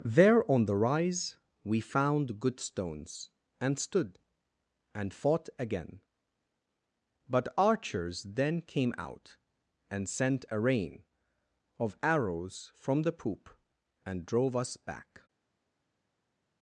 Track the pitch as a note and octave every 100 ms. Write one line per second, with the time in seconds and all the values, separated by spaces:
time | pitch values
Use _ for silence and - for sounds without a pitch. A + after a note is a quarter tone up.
0 | A#2+ A#2+ G3 A3+ - C3 G#2 G2+ A#2 D3+
1 | F3 F3+ - - _ _ G2+ A2 - C#3
2 | C#3 D3 C3+ G#2 B2+ B2 - - F2+ D#2
3 | - - - _ _ _ C3 C#3 - G3
4 | A2+ - _ _ _ _ _ _ _ G#2+
5 | G2+ - C#3+ E3 - - A#2 G2 D2 F#2+
6 | _ _ _ _ _ _ _ _ _ _
7 | _ _ - B2+ B2 - G3+ A3 - G2
8 | F2 F2 G2 G#2+ C#3+ E3+ - D3+ B2 -
9 | D2+ A#1+ - - _ _ _ _ _ G2+
10 | F#2+ - C3 C3+ - G#2+ A#2+ B2+ D#2+ -
11 | _ _ _ _ _ _ _ - A#2 -
12 | D3+ D#3+ G#2 E2+ F#2 - - _ - C#3+
13 | D#3+ E3 A#2+ F#2 - - _ _ _ _
14 | - F#2 E2 A#2 C3 B2 B2 - - C2+
15 | - - _ _ _ _ _ _ _ _
16 | _ _ _ _ _ _ _